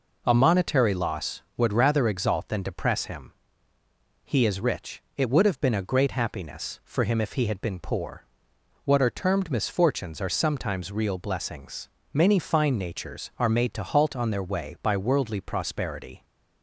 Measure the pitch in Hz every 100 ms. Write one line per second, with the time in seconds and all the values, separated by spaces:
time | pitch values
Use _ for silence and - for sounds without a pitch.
0 | _ _ - 120 139 180 170 143 113 92
1 | 85 78 - - _ - 117 104 135 143
2 | 117 95 - 85 - 107 92 - 127 110
3 | - 80 65 _ _ _ _ _ _ _
4 | _ _ _ 139 110 95 117 87 - -
5 | _ - 123 139 196 160 131 107 92 131
6 | 139 117 117 98 80 - - - _ -
7 | 104 113 107 - 110 98 110 92 - 107
8 | 82 - _ _ _ _ _ _ - 139
9 | 127 - 185 196 175 123 - - 170 -
10 | 87 80 95 - 156 143 110 95 85 101
11 | 107 92 101 90 - 73 65 - - _
12 | _ 135 185 202 - 156 151 117 90 -
13 | - - - - 117 113 123 - 95 147
14 | 151 127 117 98 92 92 73 85 107 101
15 | 101 139 110 104 - 101 - - 87 73
16 | 64 65 _ _ _ _